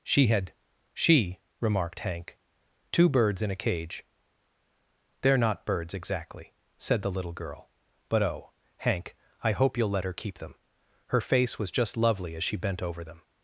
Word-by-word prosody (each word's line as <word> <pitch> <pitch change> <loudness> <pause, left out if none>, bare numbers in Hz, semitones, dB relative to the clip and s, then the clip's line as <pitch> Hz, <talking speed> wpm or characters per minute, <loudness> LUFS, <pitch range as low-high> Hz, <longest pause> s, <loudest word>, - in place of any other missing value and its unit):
She 140 -3 +5
had, 100 -5 +1 0.4
she," 110 - +5 0.2
remarked 100 -7 -1
Hank," 85 -3 -6 0.5
two 175 +1 +7
birds 110 - +3
in 105 -2 0
a - - -3
cage?"" 85 -3 -3 1.2
They're 135 0 +5
not 115 -4 +1
birds 85 -1 -1
exactly," 90 -3 -6 0.2
said - - +1
the 100 - -2
little 90 -2 -5
girl, 85 - -10 0.4
"but - - +3
oh! - - -4 0.3
Hank, 85 - -2 0.3
I 110 - +3
hope 130 +4 +2
you'll 115 -3 +2
let 100 -2 -1
her 95 -1 -3
keep 95 -1 -8
them. - - -12 0.5
Her - - +2
face 125 -1 +2
was 105 -5 -2
just 120 -1 +1
lovely 95 -8 +1
as 80 - -3
she - - 0
bent 95 0 -3
over 85 -1 -5
them." 80 0 -16
95 Hz, 170 wpm, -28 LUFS, 85-115 Hz, 1.2 s, two